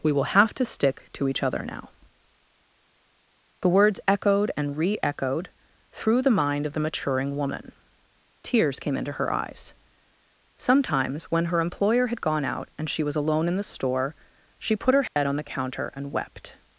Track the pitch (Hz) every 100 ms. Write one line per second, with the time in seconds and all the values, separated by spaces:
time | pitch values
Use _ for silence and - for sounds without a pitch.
0 | 156 143 135 196 220 - 254 - 139 -
1 | - - 135 135 135 - - - - _
2 | - _ _ _ _ _ _ _ _ _
3 | _ _ _ _ _ _ 180 185 208 196
4 | - 202 202 202 208 - 143 143 180 214
5 | 147 - 131 143 185 _ _ _ _ -
6 | - 240 262 202 143 143 147 151 151 -
7 | - 131 139 143 139 - - _ _ _
8 | _ _ _ _ - 240 156 135 - 131
9 | 123 139 139 - - - - - _ _
10 | _ _ _ _ _ _ - 269 262 139
11 | 127 147 - 165 170 170 170 - 202 240
12 | 247 226 156 156 135 123 - - 151 -
13 | 147 147 147 156 170 185 208 - 131 131
14 | 135 - - _ _ _ - 220 - 269
15 | 254 147 143 143 - - 131 - 131 -
16 | 139 147 - - - - _